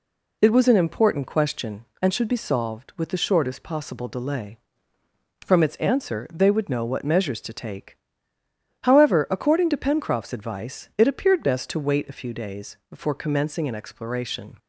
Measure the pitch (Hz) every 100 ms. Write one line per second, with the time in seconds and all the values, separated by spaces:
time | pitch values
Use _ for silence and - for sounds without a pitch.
0 | _ _ _ _ 220 233 247 214 165 -
1 | 214 - 131 156 151 - 113 104 - _
2 | 185 - 220 240 - 127 113 110 - -
3 | 165 180 - 175 131 - - 156 - 131
4 | 123 127 127 139 104 113 _ _ _ _
5 | _ _ _ _ - 185 156 - 156 269
6 | - 110 123 165 196 208 202 123 117 127
7 | 143 170 175 113 - - 117 98 - _
8 | _ _ _ _ _ _ _ _ - 277
9 | 294 170 - 190 294 320 339 285 277 302
10 | - 120 - 117 113 98 120 - - -
11 | 233 269 381 370 151 127 - 160 143 143
12 | - - 123 113 104 98 101 - _ -
13 | 156 139 156 143 151 - 147 107 - -
14 | 117 123 123 - 104 -